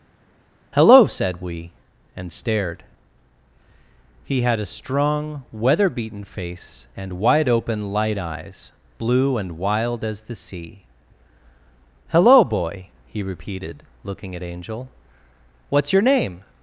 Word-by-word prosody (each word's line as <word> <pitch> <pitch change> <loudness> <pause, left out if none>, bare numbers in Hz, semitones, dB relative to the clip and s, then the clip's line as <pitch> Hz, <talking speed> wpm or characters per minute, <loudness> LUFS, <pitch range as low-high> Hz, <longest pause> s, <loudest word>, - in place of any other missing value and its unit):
'Hello!' 255 -3 +10
said 90 -2 -2
we; 85 -1 -9 0.4
and 90 -2 -9
stared. 100 -4 -2 1.4
He 130 -3 -1
had 120 -2 +2
a 105 - -4
strong, 145 - -2
weather 130 - +3
beaten 110 - -7
face, 85 -10 -9
and 95 -2 -8
wide 130 +6 +3
open, 115 -4 -1
light 105 0 -1
eyes, 85 -4 -8 0.3
blue 125 +2 +1
and 90 -5 -7
wild 110 +4 -1
as 110 -1 -4
the 120 +2 -10
sea. 90 -2 -7 1.3
'Hello, 235 +9 +8
boy!' 95 - -4 0.2
he 100 - -6
repeated, 95 -4 -8 0.2
looking 95 -1 -9
at 90 - -9
Angel. 100 +9 -9 0.8
'What's 145 0 +2
your 195 +1 +5
name?' 205 - +1
105 Hz, 120 wpm, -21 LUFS, 90-125 Hz, 1.4 s, Hello